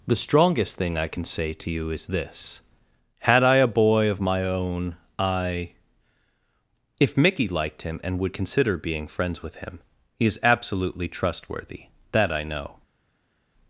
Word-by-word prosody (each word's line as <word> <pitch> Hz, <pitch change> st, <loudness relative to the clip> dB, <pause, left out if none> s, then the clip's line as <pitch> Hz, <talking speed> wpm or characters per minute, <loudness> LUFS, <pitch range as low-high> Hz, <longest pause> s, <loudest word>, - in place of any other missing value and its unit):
The 120 Hz, -, +3 dB
strongest 165 Hz, -, +3 dB
thing 85 Hz, -3 st, -2 dB
I 80 Hz, +1 st, -1 dB
can 85 Hz, +2 st, -7 dB
say 80 Hz, -1 st, -3 dB
to 85 Hz, -, -10 dB
you 80 Hz, -1 st, -4 dB
is 80 Hz, -, -5 dB
this: -, -, -4 dB, 0.6 s
had 125 Hz, +1 st, +6 dB
I 130 Hz, +1 st, +7 dB
a 135 Hz, -1 st, +7 dB
boy 110 Hz, -1 st, +4 dB
of 100 Hz, -2 st, -2 dB
my 95 Hz, -1 st, 0 dB
own, 90 Hz, -2 st, -3 dB, 0.2 s
I 90 Hz, -2 st, -2 dB, 1.3 s
if -, -, +3 dB
Mickey -, -, +4 dB
liked 75 Hz, 0 st, -4 dB
him 80 Hz, -1 st, -7 dB
and 90 Hz, +1 st, -3 dB
would 95 Hz, 0 st, -3 dB
consider 100 Hz, +2 st, 0 dB
being 80 Hz, -1 st, -5 dB
friends 90 Hz, 0 st, -4 dB
with -, -, -12 dB
him. -, -, -12 dB, 0.4 s
He -, -, +1 dB
is 110 Hz, -, +1 dB
absolutely 95 Hz, -7 st, +1 dB
trustworthy, -, -, -6 dB, 0.2 s
that -, -, +4 dB
I 75 Hz, -1 st, -2 dB
know." 75 Hz, -2 st, -8 dB
90 Hz, 160 wpm, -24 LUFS, 80-110 Hz, 1.3 s, I